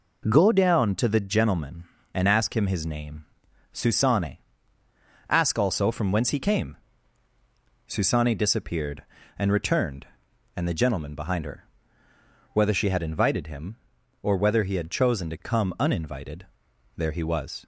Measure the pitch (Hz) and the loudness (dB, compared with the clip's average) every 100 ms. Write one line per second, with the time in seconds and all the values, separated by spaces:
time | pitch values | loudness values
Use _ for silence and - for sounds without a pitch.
0 | _ _ 107 120 196 196 185 170 107 92 | _ _ 4 6 6 4 4 4 2 2
1 | 117 110 98 104 113 90 71 80 85 _ | 2 0 2 0 2 0 -4 -10 -16 _
2 | _ 95 95 107 110 113 98 90 80 76 | _ 0 2 2 0 -2 0 0 -4 -6
3 | 76 76 - _ _ _ _ - 120 110 | -8 -12 -16 _ _ _ _ -2 -2 2
4 | 135 110 78 - _ _ _ _ _ _ | 2 2 -2 -8 _ _ _ _ _ _
5 | _ _ - 160 160 113 101 - 104 - | _ _ -2 0 2 0 0 2 -2 0
6 | 101 101 123 143 196 208 71 71 _ _ | 0 0 0 -2 0 0 -2 -12 _ _
7 | _ _ _ _ _ _ _ _ _ - | _ _ _ _ _ _ _ _ _ -4
8 | 98 120 120 101 104 113 - 85 73 71 | 0 2 2 0 -2 -2 -4 -4 -4 -8
9 | - - - - 98 101 - 170 85 69 | -14 -20 -20 -2 0 0 2 0 0 -8
10 | - _ _ _ _ - 87 82 123 95 | -16 _ _ _ _ -4 -4 0 0 0
11 | 73 76 78 90 76 69 _ _ _ _ | -6 -8 -4 -4 -4 -10 _ _ _ _
12 | _ _ _ _ _ 107 104 101 98 92 | _ _ _ _ _ 0 2 2 0 0
13 | 80 78 123 120 76 73 85 113 _ _ | 0 2 2 0 -6 -10 -10 -12 _ _
14 | _ _ 101 98 104 110 98 92 80 - | _ _ 0 2 4 2 0 -2 -4 0
15 | 127 113 82 80 - 117 95 - 143 98 | 2 2 -2 -6 -2 0 0 0 0 0
16 | 76 69 69 80 - _ _ _ _ - | -4 -8 -8 -12 -14 _ _ _ _ -4
17 | 80 78 80 80 69 - | -2 0 0 -2 -4 -12